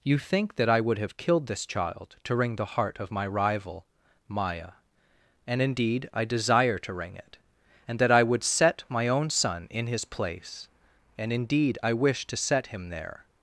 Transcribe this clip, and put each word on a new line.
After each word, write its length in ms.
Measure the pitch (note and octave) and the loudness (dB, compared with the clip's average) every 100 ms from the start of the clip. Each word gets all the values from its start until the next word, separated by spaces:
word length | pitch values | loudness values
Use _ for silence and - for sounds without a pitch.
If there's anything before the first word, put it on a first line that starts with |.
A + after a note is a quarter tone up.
You 140 | C#3 C#3+ | 2 2
think 380 | - F#3+ G#3 | 2 0 0
that 140 | - A2+ | 0 4
I 120 | A2+ | 4
would 160 | A2+ G#2 | 4 0
have 180 | G#2 - | -2 -4
killed 280 | - E3+ | 0 0
this 200 | B2 G2+ | 0 -8
child 500 | - - E2+ - - - | -4 -4 -4 -6 -16 -16
to 120 | - | -4
wring 200 | A#2+ B2 | 0 0
the 180 | G#2+ G#2 | -2 -4
heart 260 | - G2+ - | -2 -2 -4
of 120 | G2+ | -6
my 160 | G2+ G2 | -4 -2
rival, 580 | G2+ G2+ G#2+ F#2+ F2 _ _ _ _ _ | 0 0 0 -6 -14 _ _ _ _ _
Maya 440 | G#2 F#2 E2+ E2+ - _ _ _ _ _ _ | -4 -2 -4 -10 -20 _ _ _ _ _ _
and 160 | - B2 | -6 0
indeed 480 | C3+ B2+ A2+ B2 C#3 | 0 2 0 0 -2
I 140 | - | -4
desire 540 | A2+ A#2+ A2 A#2 B2+ F#2+ | -2 -2 4 4 4 0
to 140 | - | -6
wring 220 | F2+ F2 | -8 -8
it; 220 | F#2+ - - _ _ _ _ - | -12 -20 -20 _ _ _ _ -10
and 120 | A#2+ | 0
that 120 | B2 | 6
I 120 | A#2+ | 8
would 200 | A#2 A#2+ | 6 2
set 400 | - - C3 - - | 0 4 4 2 -6
my 200 | A#2+ A#2+ | -2 2
own 220 | C3 D#3 | 2 0
son 380 | - B2+ F2 E2 | 0 -2 -2 -6
in 160 | A#2 A#2 | -6 -4
his 180 | A#2 | -4
place 640 | - - F#2+ E2+ - - - _ _ _ _ - | -6 -4 -4 -6 -12 -16 -18 _ _ _ _ -8
and 160 | A2 | -4
indeed 440 | A#2+ A#2 C#3+ D3 A#2 | -2 2 2 2 2
I 100 | A2+ | 0
wish 340 | A#2 C#3 C3 - | 2 2 0 -6
to 100 | A2+ | -6
set 300 | - C#3 - | 0 0 0
him 240 | G2+ F2 | -12 -8
there. 340 | E2 E2 - _ _ | -8 -10 -14 _ _